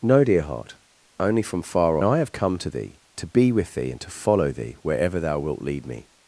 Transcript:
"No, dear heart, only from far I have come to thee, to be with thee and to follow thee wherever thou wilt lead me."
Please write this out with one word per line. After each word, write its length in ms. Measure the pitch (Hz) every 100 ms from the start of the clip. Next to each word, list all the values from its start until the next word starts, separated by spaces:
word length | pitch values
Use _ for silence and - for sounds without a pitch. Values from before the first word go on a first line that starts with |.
"No, 200 | 117 135
dear 180 | 127 90
heart, 360 | 73 58 - - _ _ _ -
only 240 | 95 113
from 180 | 101 90
far 380 | - 90 85 78
I 160 | 98 151
have 120 | 147
come 280 | - 98 90
to 100 | -
thee, 320 | 65 50 - _
to 120 | - 82
be 260 | 120 123
with 220 | 113 82
thee 160 | - 64
and 100 | 62
to 100 | -
follow 400 | - - 104 73
thee 240 | 62 58 58
wherever 400 | - 78 87 90
thou 180 | 82 73
wilt 220 | 76 -
lead 260 | 69 71 62
me." 220 | 58 - _